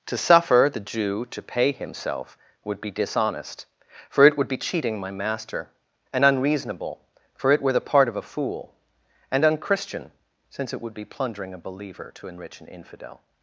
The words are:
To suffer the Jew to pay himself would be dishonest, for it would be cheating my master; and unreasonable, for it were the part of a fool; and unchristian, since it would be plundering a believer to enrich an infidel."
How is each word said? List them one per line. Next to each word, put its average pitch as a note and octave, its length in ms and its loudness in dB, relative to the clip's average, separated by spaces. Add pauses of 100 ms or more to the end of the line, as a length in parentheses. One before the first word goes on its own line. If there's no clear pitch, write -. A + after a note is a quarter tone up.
To B2 100 -4
suffer C#3 540 6
the C3+ 80 -6
Jew G#2 480 -2
to - 140 -10
pay B2 300 0
himself D2+ 680 -8 (260)
would G#2 180 -6
be G#2 100 -8
dishonest, G2+ 720 -2 (440)
for C#3 160 8
it D3 120 8
would C#3 100 0
be C3 100 -4
cheating B2 420 -4
my F#2+ 120 -6
master; G2 580 -4 (420)
and C3 140 2
unreasonable, C3 760 0 (360)
for C3+ 160 2
it C#3 100 4
were C3+ 120 2
the A#2+ 80 2
part C#3 280 4
of G2+ 60 -8
a G2+ 120 -4
fool; G#2+ 460 -6 (560)
and C#3 160 2
unchristian, D3+ 680 -2 (380)
since - 240 -6
it B2 80 -6
would A2+ 120 -8
be G#2+ 120 -10
plundering G2+ 480 -6
a F#2 40 -10
believer F#2+ 580 -10
to - 120 -14
enrich F2 340 -12
an D#2+ 80 -18
infidel." D2+ 540 -16 (200)